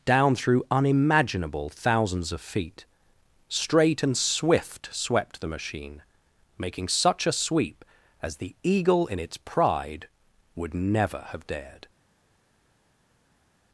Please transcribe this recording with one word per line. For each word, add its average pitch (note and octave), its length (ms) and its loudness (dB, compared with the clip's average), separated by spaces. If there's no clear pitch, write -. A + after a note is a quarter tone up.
Down C3+ 300 6
through B2 360 2
unimaginable C3 1000 2
thousands F#2 640 0
of D#2+ 80 -8
feet, - 440 -8
straight D#3 560 2
and C3+ 140 2
swift - 760 0
swept - 500 -2
the - 60 -6
machine, C#2+ 560 -10
making F#2 320 -6
such - 380 0
a D#3+ 60 0
sweep - 520 -2
as D2+ 160 -8
the - 260 -10
eagle F3 440 2
in F#2 120 -4
its E2 180 -8
pride D#2 680 -2
would E2 180 -6
never F#2+ 580 0
have - 140 -12
dared. C#2+ 400 -10